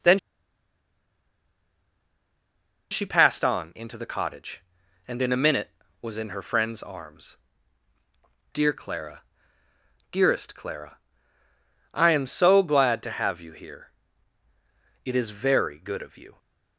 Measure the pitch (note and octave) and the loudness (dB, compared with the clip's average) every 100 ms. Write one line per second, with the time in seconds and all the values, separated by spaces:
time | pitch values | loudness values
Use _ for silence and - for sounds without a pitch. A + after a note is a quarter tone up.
0 | F3 G3 _ _ _ _ _ _ _ _ | 6 6 _ _ _ _ _ _ _ _
1 | _ _ _ _ _ _ _ _ _ _ | _ _ _ _ _ _ _ _ _ _
2 | _ _ _ _ _ _ _ _ _ - | _ _ _ _ _ _ _ _ _ -8
3 | F#3+ F3 D3 - C3 G2+ E2 - A2+ A2 | 0 6 4 4 0 0 -6 -12 -12 -10
4 | A#2 - E2 D2 - - _ _ _ _ | -8 -4 -4 -6 -16 -18 _ _ _ _
5 | - A#2+ B2+ B2+ D3 B2 - _ _ _ | -10 -2 0 2 2 0 -4 _ _ _
6 | A#2 G#2+ A2 G2 - A#2 A2+ A2+ E2+ F#2 | -8 -6 -6 -8 -2 -2 0 -6 -10 -12
7 | D#2 D#2+ - - _ _ _ _ _ _ | -14 -16 -20 -20 _ _ _ _ _ _
8 | _ _ _ _ _ D3+ D3+ C#3+ - E2+ | _ _ _ _ _ 0 0 0 -8 -8
9 | D#2 D2 _ _ _ _ _ _ _ _ | -8 -14 _ _ _ _ _ _ _ _
10 | _ F#3 F3+ A2+ - - - D#2 D2+ - | _ 2 2 2 -4 -12 -10 -10 -12 -18
11 | _ _ _ _ _ _ _ _ _ - | _ _ _ _ _ _ _ _ _ 2
12 | E3+ D#3 C3 - F3+ G3 F3 C#3+ C3 A2+ | 4 4 0 4 6 6 6 4 4 0
13 | A2+ G#2+ G#2+ E2+ E2+ D#2+ D#2+ C#2+ - _ | -4 -2 -2 -2 -12 -14 -16 -16 -20 _
14 | _ _ _ _ _ _ _ _ _ _ | _ _ _ _ _ _ _ _ _ _
15 | C3 B2 A2 G2+ C3 C3+ E2 D2+ F#2+ G2 | -2 -2 -2 -2 2 2 2 -6 -8 -8
16 | C#2+ - - - _ _ _ | -8 -14 -20 -20 _ _ _